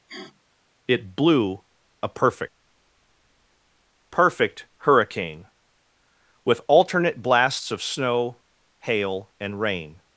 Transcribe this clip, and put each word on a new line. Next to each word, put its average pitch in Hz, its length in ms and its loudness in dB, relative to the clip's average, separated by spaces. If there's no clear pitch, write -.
It 117 280 -2
blew 123 460 2
a 104 80 -4
perfect - 420 0
perfect - 540 0
hurricane, 98 680 0
with 120 220 0
alternate 170 560 2
blasts 123 480 0
of 107 100 -6
snow, 123 560 -4
hail, 101 580 -4
and 101 200 -8
rain. 87 440 -6